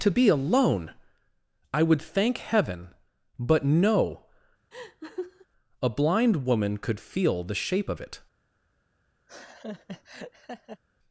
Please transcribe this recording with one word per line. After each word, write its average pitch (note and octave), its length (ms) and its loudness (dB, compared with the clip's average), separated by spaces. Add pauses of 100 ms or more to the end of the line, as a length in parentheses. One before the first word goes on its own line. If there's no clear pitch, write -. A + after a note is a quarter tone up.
To G#3 80 4
be A#3 220 4
alone! C#3+ 640 2 (800)
I D#3 100 2
would D#3+ 180 4
thank A#3 360 -2
heaven... F#2+ 580 -4 (420)
But C3+ 280 0
no! E3 640 2 (1600)
a B2+ 80 -2
blind E3 560 0
woman G#2 320 0
could G#2+ 200 -4
feel F#2+ 440 -2
the F2+ 100 -6
shape F#3+ 380 -4
of E2+ 100 -6
it." - 220 -16 (3000)